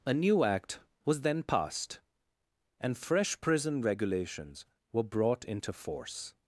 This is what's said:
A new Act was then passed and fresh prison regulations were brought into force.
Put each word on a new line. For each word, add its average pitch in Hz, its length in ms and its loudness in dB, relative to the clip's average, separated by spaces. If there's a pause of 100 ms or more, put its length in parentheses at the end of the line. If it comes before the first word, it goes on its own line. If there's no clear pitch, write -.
A 131 120 2
new 180 280 4
Act 101 360 0 (260)
was 147 160 2
then 151 220 0
passed - 560 -2 (800)
and 127 180 -2
fresh - 420 0
prison 151 440 0
regulations 95 840 -2 (260)
were 113 120 0
brought 110 420 2
into 104 300 -4
force. - 640 -10 (120)